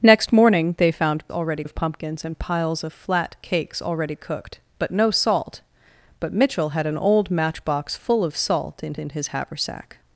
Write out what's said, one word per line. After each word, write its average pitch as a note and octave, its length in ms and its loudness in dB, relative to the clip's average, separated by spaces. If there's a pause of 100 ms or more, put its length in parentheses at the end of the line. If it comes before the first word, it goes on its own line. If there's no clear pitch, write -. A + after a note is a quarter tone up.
Next A3 300 8
morning G3+ 460 6
they E3+ 120 6
found D#3 400 -2
already D#3+ 320 -4
of - 120 -10
pumpkins D#3 500 -6
and D#3+ 140 -8
piles E3 460 -2
of D#3+ 100 -10
flat - 480 -4
cakes - 400 -4
already D#3+ 320 -4
cooked, - 460 -10 (180)
but - 140 -4
no A3 180 2
salt; - 520 -2 (580)
but E3 120 -4
Mitchell F3+ 380 0
had D#3 160 -2
an D#3 120 -2
old G3+ 340 2
matchbox D#3+ 640 -2
full A#3 280 0
of D3+ 120 -4
salt - 480 -2
in D3+ 160 -6
in D3+ 120 -8
his D3 180 -6
haversack. - 680 -8 (200)